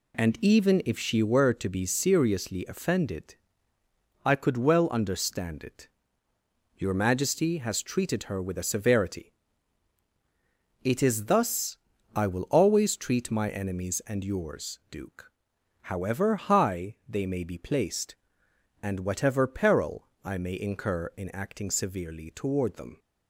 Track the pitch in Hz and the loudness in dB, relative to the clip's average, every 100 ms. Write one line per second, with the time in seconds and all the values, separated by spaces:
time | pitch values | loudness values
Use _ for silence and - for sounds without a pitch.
0 | _ - 113 110 202 220 196 190 - 110 | _ 0 0 4 4 6 6 2 0 -4
1 | - 113 107 127 135 117 101 92 92 - | 0 0 4 4 4 2 -4 -4 -2 0
2 | 185 190 120 92 - 92 - - - 185 | 2 4 4 0 -4 -8 -8 -6 -2 0
3 | 131 80 - - _ _ _ _ _ _ | 0 -6 -10 -20 _ _ _ _ _ _
4 | _ _ 135 139 - 120 131 170 170 117 | _ _ 0 2 2 2 4 4 4 0
5 | 98 90 - - 87 76 73 - - _ | -2 -2 -4 -6 -8 -8 -14 -18 -20 _
6 | _ _ _ _ _ _ _ _ 98 95 | _ _ _ _ _ _ _ _ -2 2
7 | 110 131 139 - 160 170 113 101 - - | 2 2 0 -2 -2 -2 -4 -6 -4 -4
8 | 190 113 - 95 92 90 - 107 123 123 | -2 -4 -4 -4 -4 -4 -4 0 4 4
9 | 92 - - _ _ _ _ _ _ _ | 2 -6 -18 _ _ _ _ _ _ _
10 | _ _ _ _ _ _ _ _ 131 123 | _ _ _ _ _ _ _ _ -2 4
11 | 131 110 104 208 233 - - - _ _ | 4 2 2 2 2 -2 -6 -10 _ _
12 | _ 107 104 90 - 151 202 214 208 - | _ -2 0 -2 2 6 6 6 2 -2
13 | - 123 - 110 104 98 95 90 90 95 | -2 -2 0 -2 -2 -4 -4 -4 -4 -6
14 | - 104 95 98 78 - - - _ 76 | -6 -6 -4 -4 -6 -10 -14 -14 _ -14
15 | 64 - - _ _ _ _ _ - 92 | -14 -18 -20 _ _ _ _ _ -8 -4
16 | 92 123 208 214 - 202 135 90 95 - | -2 0 0 0 4 4 4 0 -6 -12
17 | - 107 95 92 87 87 - 143 87 - | -6 -2 -2 -2 -4 -8 -2 -2 0 -4
18 | - - _ _ _ _ _ _ 104 95 | -10 -14 _ _ _ _ _ _ -6 -4
19 | 95 95 139 131 131 - 214 156 78 - | -2 0 0 2 0 2 2 4 0 -8
20 | _ _ - 95 90 92 101 95 110 87 | _ _ -8 -6 -4 -4 -4 -4 -4 -4
21 | 85 - 92 95 98 - 101 - 101 95 | -6 -8 -10 -8 -10 -8 -6 -4 -4 -6
22 | 82 80 80 - 135 143 117 - 62 - | -8 -10 -14 -8 -2 0 -2 -4 -16 -18
23 | _ _ | _ _